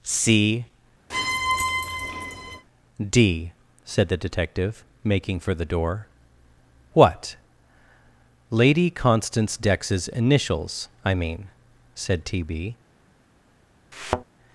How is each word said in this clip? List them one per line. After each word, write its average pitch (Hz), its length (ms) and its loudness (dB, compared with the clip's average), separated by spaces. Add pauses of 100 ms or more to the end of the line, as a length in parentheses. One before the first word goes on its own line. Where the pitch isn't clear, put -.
"C. 110 600 2 (2250)
D.," 98 540 2 (320)
said - 240 0
the 90 80 0
detective, 90 680 -4 (200)
making 98 360 -2
for 95 160 -4
the 82 100 -4
door. 85 420 -4 (840)
"What?" - 440 4 (1120)
"Lady 147 400 4
Constance 113 680 2
Dex's 95 520 0
initials, 113 800 0 (160)
I 95 100 2
mean," 87 340 -4 (460)
said 87 300 -4
T. 90 180 -4
B. 82 320 -8 (1800)